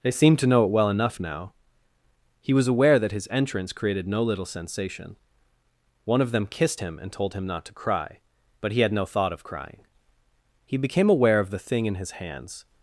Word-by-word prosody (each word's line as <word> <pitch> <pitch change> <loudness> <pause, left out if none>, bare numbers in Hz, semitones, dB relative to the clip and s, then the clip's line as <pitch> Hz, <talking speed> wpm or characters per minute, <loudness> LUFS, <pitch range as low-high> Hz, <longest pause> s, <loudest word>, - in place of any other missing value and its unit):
They 125 - +1
seemed 155 +4 +6
to 130 - +2
know 125 -2 +6
it 100 - +1
well 110 -1 +4
enough 110 +3 -1
now. 80 -5 -9 0.9
He 135 - 0
was 135 -1 +4
aware 135 +4 +6
that 110 -4 -1
his 105 -2 -6
entrance 130 -8 -2
created 100 -4 -3
no 105 +3 -1
little 100 -5 -3
sensation. 90 +2 -9 0.9
One 120 +4 +3
of 125 -3 -1
them 110 -4 -1
kissed 160 +5 -1
him 85 -7 -8
and 95 - -11
told 100 -2 -5
him 95 -1 -7
not 85 -4 -7
to - - -16
cry, - - -4 0.4
but 105 - -3
he 120 +3 +1
had 110 -2 +3
no 100 -2 -1
thought 95 -3 -1
of 85 - -13
crying. - - -12 0.9
He 135 - -3
became 140 +10 +2
aware 120 - +6
of 95 -1 -5
the 100 - -6
thing 115 +3 -2
in 105 -2 -2
his 95 -1 -8
hands. - - -12
105 Hz, 210 wpm, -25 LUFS, 95-125 Hz, 0.9 s, seemed